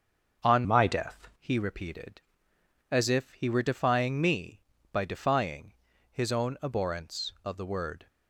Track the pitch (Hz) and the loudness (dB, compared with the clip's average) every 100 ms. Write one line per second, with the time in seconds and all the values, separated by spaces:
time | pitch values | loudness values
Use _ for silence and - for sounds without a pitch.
0 | _ _ _ _ 120 120 101 117 104 85 | _ _ _ _ 4 4 6 6 6 2
1 | - - - _ - 120 101 - 87 80 | -4 -14 -20 _ -4 -2 -2 -6 -10 -10
2 | - - _ _ _ _ _ _ _ 131 | -14 -18 _ _ _ _ _ _ _ 0
3 | 117 127 - - 123 120 123 131 131 123 | 2 0 -2 -6 0 0 0 0 2 2
4 | 123 135 170 113 85 - _ _ _ 104 | 0 0 0 0 -6 -18 _ _ _ -4
5 | 95 92 135 135 95 73 87 _ _ _ | -4 -2 0 2 0 -8 -16 _ _ _
6 | _ - 117 120 120 135 143 117 92 85 | _ -4 -2 0 -2 -4 -4 -2 -2 -4
7 | 80 - - - 101 95 92 98 82 78 | -8 -10 -10 -8 -10 -8 -6 -4 -6 -8
8 | - _ | -18 _